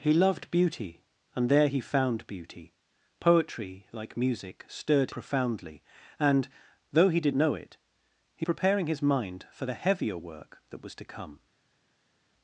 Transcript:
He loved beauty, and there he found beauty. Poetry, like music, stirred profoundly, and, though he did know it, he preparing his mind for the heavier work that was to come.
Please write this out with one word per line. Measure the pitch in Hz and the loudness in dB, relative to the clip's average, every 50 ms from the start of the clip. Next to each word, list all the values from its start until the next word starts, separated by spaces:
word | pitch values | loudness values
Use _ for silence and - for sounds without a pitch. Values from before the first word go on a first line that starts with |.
He | - 151 151 | 2 4 4
loved | 165 185 190 180 - - _ | 6 4 4 2 -2 -6 _
beauty, | - 175 180 165 - - 110 87 80 _ _ _ _ _ _ _ _ | 2 2 2 2 0 -4 -10 -10 -10 _ _ _ _ _ _ _ _
and | 127 123 | -2 2
there | 120 139 147 151 | 4 6 4 4
he | 139 131 135 | 4 0 -2
found | - - - 139 135 127 117 107 - | -4 0 0 0 0 0 -2 -4 -6
beauty. | - 104 90 85 - - 87 82 - _ _ _ _ _ _ _ _ _ _ | -10 -12 -12 -12 -14 -16 -18 -18 -18 _ _ _ _ _ _ _ _ _ _
Poetry, | - 170 170 165 160 - - - 104 92 92 95 - _ | 4 6 6 6 4 0 -6 -8 -8 -8 -10 -14 -16 _
like | - 113 107 - - | -10 -10 -10 -8 -4
music, | 120 123 131 120 101 - 92 - _ - | -2 0 0 0 -2 -6 -14 -14 _ -20
stirred | - - - - - 151 139 135 123 | -18 -16 -10 0 2 2 2 2 0
profoundly, | - 123 107 - - 131 127 123 113 95 90 80 78 76 _ _ - - - - - | -4 -12 -6 -4 -2 -2 0 -2 -4 -6 -8 -14 -14 -16 _ _ -20 -20 -20 -20 -6
and, | _ 151 143 139 139 127 - _ - _ _ _ _ _ _ - | _ 2 4 4 4 2 0 _ -20 _ _ _ _ _ _ 4
though | 151 185 190 | 4 4 6
he | 160 170 | 4 2
did | 143 147 135 | 2 2 2
know | 131 156 156 110 | 2 2 2 0
it, | 82 - - - _ _ _ _ _ _ _ _ _ _ _ | -2 -8 -14 -20 _ _ _ _ _ _ _ _ _ _ _
he | _ _ | _ _
preparing | 165 - 165 - - 190 202 202 175 151 | -2 -2 -2 0 2 0 2 0 0 -2
his | 160 139 | -2 -2
mind | 143 143 143 131 110 92 90 92 - - | 0 0 0 0 -2 -4 -8 -12 -14 -18
for | _ - 131 | _ -8 -6
the | 120 | -6
heavier | 120 - - 185 196 180 135 107 95 87 | -6 -2 0 0 0 0 -2 -4 -4 -4
work | 82 85 80 76 - _ - - _ _ | -8 -10 -12 -14 -16 _ -20 -20 _ _
that | - - | -16 -14
was | - 101 - | -14 -14 -14
to | - - | -14 -16
come. | - - - 95 78 73 - _ _ _ _ _ _ _ _ _ _ _ _ _ _ _ _ _ _ _ _ | -14 -12 -12 -12 -12 -14 -18 _ _ _ _ _ _ _ _ _ _ _ _ _ _ _ _ _ _ _ _